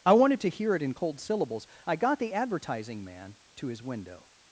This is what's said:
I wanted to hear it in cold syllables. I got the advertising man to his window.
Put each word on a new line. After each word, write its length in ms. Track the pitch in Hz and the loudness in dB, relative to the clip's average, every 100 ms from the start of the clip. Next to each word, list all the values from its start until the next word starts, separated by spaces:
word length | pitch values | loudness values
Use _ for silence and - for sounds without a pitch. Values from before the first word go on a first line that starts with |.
I 100 | 180 | 8
wanted 260 | 220 269 269 | 8 8 4
to 80 | 190 | 0
hear 260 | - 214 | -2 0
it 60 | 180 | 0
in 140 | 139 | 0
cold 260 | - 170 143 | -2 -4 -4
syllables. 480 | - 214 139 110 - - - | -4 -2 -2 -4 -10 -12 -4
I 80 | 160 | 0
got 240 | 233 285 | 0 0
the 140 | 226 | -2
advertising 720 | 196 254 175 - 120 110 107 | -2 -2 -4 -4 -6 -6 -10
man 320 | 95 90 95 107 _ - | -12 -14 -16 -18 _ -10
to 120 | 135 | -8
his 140 | 113 | -8
window. 480 | 127 117 90 90 - _ _ | -8 -8 -10 -16 -20 _ _